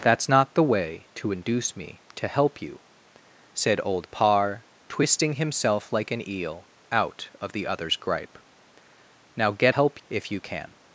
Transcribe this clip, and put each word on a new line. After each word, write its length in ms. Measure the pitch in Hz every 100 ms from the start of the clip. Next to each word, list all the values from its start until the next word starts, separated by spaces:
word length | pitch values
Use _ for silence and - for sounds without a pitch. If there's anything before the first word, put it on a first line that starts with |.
"That's 260 | 117 117 -
not 280 | 135 131
the 80 | -
way 440 | 156 104 82 82 -
to 160 | - 110
induce 460 | 92 90 120 117
me 260 | - 85 - _
to 120 | - 113
help 320 | 139 143 -
you," 200 | 71 - _ _ _ - _ _ _
said 280 | - - 101
Old 260 | 98 92 -
Parr, 540 | - 107 101 101 101 - _ _
twisting 480 | - 147 - 156
himself 560 | 135 156 - 120 104 -
like 200 | 110 107
an 160 | 117 98
eel 420 | 98 82 82 - _ _
out 380 | 117 85 - - -
of 100 | 98
the 160 | 107 92
other's 300 | 95 82 -
gripe. 420 | - 80 76 - _ _ _ - _ _ _ _ _
"Now 160 | - 107
get 240 | 104 127
help, 320 | 135 143 - _
if 220 | 107 -
you 100 | 98
can." 360 | - 85 78 - _